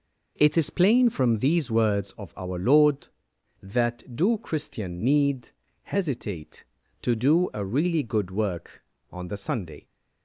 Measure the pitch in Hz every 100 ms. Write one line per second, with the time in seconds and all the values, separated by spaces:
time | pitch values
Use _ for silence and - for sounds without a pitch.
0 | _ _ _ _ 151 170 147 - 185 240
1 | 247 - 123 110 131 170 135 113 110 101
2 | 98 - 95 - 92 90 101 151 151 139
3 | - _ _ _ _ _ 98 120 120 120
4 | - 120 196 220 - 156 - - 92 87
5 | 117 147 143 135 - _ _ _ - 202
6 | 170 120 - 87 76 - _ _ _ _
7 | - 113 127 165 180 113 98 123 175 165
8 | 117 110 92 95 104 85 - - _ _
9 | _ 90 90 101 - 127 82 73 _ _
10 | _ _